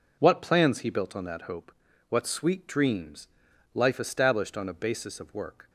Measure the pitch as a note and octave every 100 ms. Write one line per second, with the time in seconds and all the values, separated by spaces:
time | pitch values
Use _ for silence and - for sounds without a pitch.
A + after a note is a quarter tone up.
0 | _ _ D#3 F3 - E3+ D#3 A2+ A#2 A2
1 | F#2 G2+ F2+ E2+ - F2 - _ _ _
2 | _ A#2 - - D#3+ F#3 - D3 C#3 G2+
3 | D#2 D2+ - _ _ _ _ A2 B2+ B2+
4 | A#2 - C3 A2 F#2 G#2 F#2+ F2 A2 A#2+
5 | G#2 - - G#2 E2 _ -